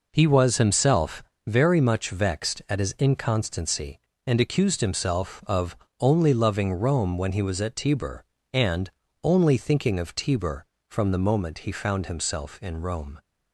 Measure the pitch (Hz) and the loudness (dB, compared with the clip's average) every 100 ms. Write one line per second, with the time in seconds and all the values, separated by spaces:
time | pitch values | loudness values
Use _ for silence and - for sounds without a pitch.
0 | _ - 156 139 127 - 110 - 139 110 | _ 2 6 6 4 4 2 4 4 2
1 | 76 - - _ - 113 160 175 123 110 | 0 -6 -20 _ -2 2 4 4 2 0
2 | - 90 98 78 - - - 101 98 - | -4 -2 -2 -2 -6 -8 -6 -2 -2 0
3 | 139 131 - 110 - - 82 - 73 - | 0 2 0 -2 -2 -6 -6 -6 -6 -12
4 | _ _ - 120 123 - 196 - 107 90 | _ _ -2 0 2 2 0 0 -2 -2
5 | 95 87 95 - - 95 87 - _ _ | -2 -2 -4 -10 -4 -2 -2 -10 _ _
6 | 127 160 160 120 110 104 98 90 123 139 | 2 4 4 4 2 2 -2 0 0 0
7 | 92 90 95 98 98 92 107 - 139 143 | 0 -2 -2 -2 -2 -2 -6 -4 -2 -2
8 | 69 - _ _ _ 131 107 85 95 _ | -4 -10 _ _ _ -2 0 0 -4 _
9 | _ _ 151 185 165 127 - 147 127 92 | _ _ 0 4 4 2 2 0 0 -2
10 | 85 - - 127 90 71 _ _ _ - | -4 -6 -2 -2 -2 -6 _ _ _ -2
11 | 101 92 95 107 82 78 - - 107 98 | 0 2 2 0 -2 -8 -10 -6 -4 -4
12 | 87 82 - 82 71 - 95 82 87 87 | -4 -6 -4 -6 -8 -12 -10 -6 -6 -6
13 | 71 73 _ _ _ | -8 -16 _ _ _